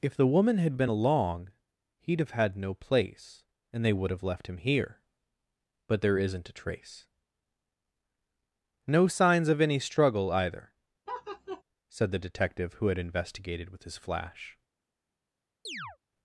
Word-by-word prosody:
If 140 Hz, -2 st, -2 dB
the 135 Hz, -, +5 dB
woman 200 Hz, -, +5 dB
had 160 Hz, -7 st, +1 dB
been 130 Hz, -2 st, +2 dB
along 105 Hz, -, +1 dB, 0.5 s
he'd 170 Hz, 0 st, -2 dB
have 150 Hz, -, -3 dB
had 110 Hz, -4 st, +1 dB
no 95 Hz, -1 st, -6 dB
place 95 Hz, -, -2 dB, 0.3 s
and 115 Hz, -1 st, -3 dB
they 110 Hz, -, +5 dB
would 95 Hz, -1 st, -2 dB
have 95 Hz, 0 st, -6 dB
left 95 Hz, +1 st, -5 dB
him 90 Hz, -, -10 dB
here. 130 Hz, +3 st, -1 dB, 0.8 s
But 110 Hz, -3 st, 0 dB
there 100 Hz, -2 st, +3 dB
isn't 95 Hz, -2 st, -3 dB
a -, -, -19 dB
trace." -, -, -11 dB, 1.8 s
"No 165 Hz, +6 st, +6 dB
signs 175 Hz, -3 st, +5 dB
of 160 Hz, 0 st, +3 dB
any 150 Hz, -3 st, +4 dB
struggle 120 Hz, -, +2 dB
either," 95 Hz, 0 st, -2 dB, 1.2 s
said 110 Hz, -4 st, -2 dB
the 95 Hz, -, -2 dB
detective 90 Hz, 0 st, -4 dB
who 105 Hz, -, -1 dB
had 95 Hz, -1 st, 0 dB
investigated 85 Hz, 0 st, -6 dB
with 95 Hz, +1 st, -20 dB
his 85 Hz, -, -12 dB
flash. -, -, -8 dB
105 Hz, 140 wpm, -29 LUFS, 95-140 Hz, 1.8 s, No